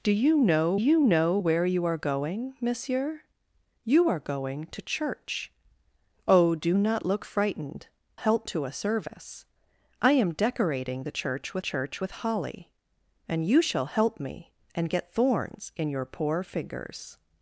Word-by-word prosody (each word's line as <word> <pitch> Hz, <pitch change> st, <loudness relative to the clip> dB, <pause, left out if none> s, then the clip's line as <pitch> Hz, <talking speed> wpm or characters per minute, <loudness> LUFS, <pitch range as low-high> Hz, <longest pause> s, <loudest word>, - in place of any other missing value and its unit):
'Do 210 Hz, -, +3 dB
you 275 Hz, +10 st, +4 dB
know 170 Hz, -, +4 dB
you 285 Hz, +11 st, +4 dB
know 175 Hz, -, +4 dB
where 170 Hz, -3 st, +2 dB
you 180 Hz, -1 st, +1 dB
are 165 Hz, -1 st, +1 dB
going, 155 Hz, -, -3 dB
monsieur? 260 Hz, +5 st, -2 dB, 0.6 s
You 315 Hz, +9 st, +5 dB
are 170 Hz, -9 st, 0 dB
going 140 Hz, +2 st, -5 dB
to -, -, -10 dB
church. 305 Hz, -1 st, -4 dB, 0.8 s
Oh, 170 Hz, -2 st, +7 dB
do 170 Hz, +3 st, 0 dB
not 215 Hz, +3 st, +2 dB
look 195 Hz, +3 st, -1 dB
frightened, 190 Hz, -8 st, -3 dB, 0.3 s
help 220 Hz, 0 st, +1 dB
to 160 Hz, -7 st, -2 dB
a 130 Hz, -, -7 dB
service. 210 Hz, +8 st, -5 dB, 0.5 s
I 255 Hz, +3 st, +7 dB
am 205 Hz, -, +3 dB
decorating 140 Hz, -, -1 dB
the 150 Hz, -, -5 dB
church 130 Hz, +3 st, -4 dB
with 185 Hz, -, -4 dB
church 145 Hz, -1 st, -4 dB
with 190 Hz, +1 st, -3 dB
holly, 220 Hz, -9 st, -5 dB, 0.6 s
and 160 Hz, -1 st, -1 dB
you 280 Hz, -, +6 dB
shall 330 Hz, -, 0 dB
help 220 Hz, 0 st, +1 dB
me 150 Hz, +4 st, -10 dB, 0.2 s
and 165 Hz, -1 st, -2 dB
get 175 Hz, -1 st, -2 dB
thorns 235 Hz, -2 st, 0 dB
in 160 Hz, -3 st, -2 dB
your 135 Hz, -2 st, -3 dB
poor 155 Hz, +5 st, -2 dB
fingers.' 190 Hz, -, -8 dB
185 Hz, 155 wpm, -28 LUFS, 155-225 Hz, 0.8 s, Oh